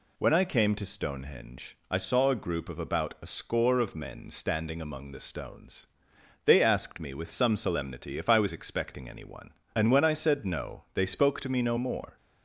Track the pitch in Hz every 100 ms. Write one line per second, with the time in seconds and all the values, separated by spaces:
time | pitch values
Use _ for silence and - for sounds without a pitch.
0 | _ _ 113 165 185 127 104 104 98 -
1 | 76 69 67 67 57 62 - - _ 95
2 | - 127 135 123 - 85 80 80 78 85
3 | 78 - - - - 117 120 127 113 78
4 | 69 57 50 - - 80 80 82 78 67
5 | 69 67 - - 64 52 57 - - _
6 | _ _ - _ - 180 117 107 - -
7 | 76 67 82 - 120 107 98 82 69 62
8 | - 71 82 110 101 82 - 90 78 -
9 | 60 55 50 50 - _ _ 110 107 135
10 | 160 151 156 143 104 78 55 55 _ -
11 | 92 - 143 143 127 127 120 117 127 95
12 | - _ _ _